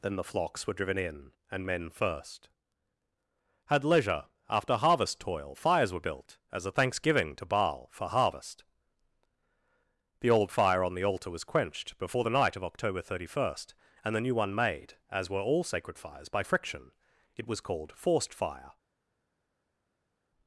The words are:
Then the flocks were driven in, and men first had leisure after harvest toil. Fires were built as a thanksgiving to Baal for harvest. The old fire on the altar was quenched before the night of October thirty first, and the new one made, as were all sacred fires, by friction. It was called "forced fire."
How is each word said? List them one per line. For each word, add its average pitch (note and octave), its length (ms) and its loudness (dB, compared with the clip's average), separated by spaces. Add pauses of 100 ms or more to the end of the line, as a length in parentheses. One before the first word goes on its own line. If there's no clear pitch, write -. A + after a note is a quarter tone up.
Then G2 140 -4
the F2+ 80 -4
flocks - 420 -4
were G#2+ 80 -2
driven F#2+ 240 0
in, D#2 360 -6 (160)
and F#2+ 160 -4
men F2 240 -2
first - 600 -4 (1160)
had C#3+ 180 2
leisure G#2 400 2 (240)
after A2 260 2
harvest C#3 440 4
toil. C#2+ 360 -6
Fires D#3 380 2
were F2 60 -4
built D2+ 400 -6 (120)
as F2+ 140 -6
a F#2+ 60 -2
thanksgiving B2+ 680 2
to - 80 -10
Baal E2+ 460 2
for - 180 -6
harvest. - 540 0 (1600)
The B2 100 2
old A2 220 6
fire F#2 320 6
on F2+ 120 0
the F2+ 100 0
altar F#2+ 240 0
was E2+ 160 -8
quenched - 520 -4
before A#2+ 260 -2
the A2+ 140 2
night B2+ 200 4
of F#2 80 -6
October F#2 380 -4
thirty F2 360 -6
first, G#2 360 -2 (300)
and A2 120 -2
the A2 40 2
new B2 140 0
one G2+ 200 0
made, G#2 400 -2 (160)
as F#2+ 200 -4
were G2 100 -2
all C#3+ 240 0
sacred - 340 -6
fires, D2 300 -14
by G2+ 140 0
friction. C#2 480 -4 (460)
It A2 100 -10
was A2 140 -4
called D#2 320 -6
"forced - 420 0
fire." C#2 380 -6 (1700)